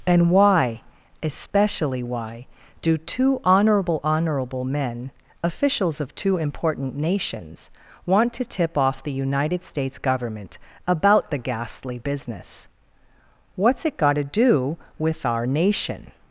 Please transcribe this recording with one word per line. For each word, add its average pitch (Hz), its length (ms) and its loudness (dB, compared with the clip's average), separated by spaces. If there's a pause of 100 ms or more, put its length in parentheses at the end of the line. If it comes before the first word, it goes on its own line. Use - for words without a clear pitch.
And 175 240 4
why 175 520 4 (420)
especially 156 760 0
why 120 460 -6 (340)
do 160 160 2
two 262 480 0
honorable 190 580 4
honorable 143 640 0
men, 131 460 -4 (320)
officials 180 580 0
of 139 140 -6
two 190 220 0
important 147 580 -2
nations, 143 760 -4 (380)
want 214 260 2
to - 100 -6
tip - 320 -2
off 135 280 0
the 147 80 -4
United 139 500 -2
States - 380 -6
Government 117 580 -4 (300)
about 196 420 2
the 151 80 -2
ghastly 120 640 -6
business? 135 680 -6 (880)
What's 226 300 2
it 311 120 -2
got 147 180 2
to 147 80 0
do 160 560 2 (180)
with 156 260 -2
our 117 220 0
nation?" 139 680 -2 (200)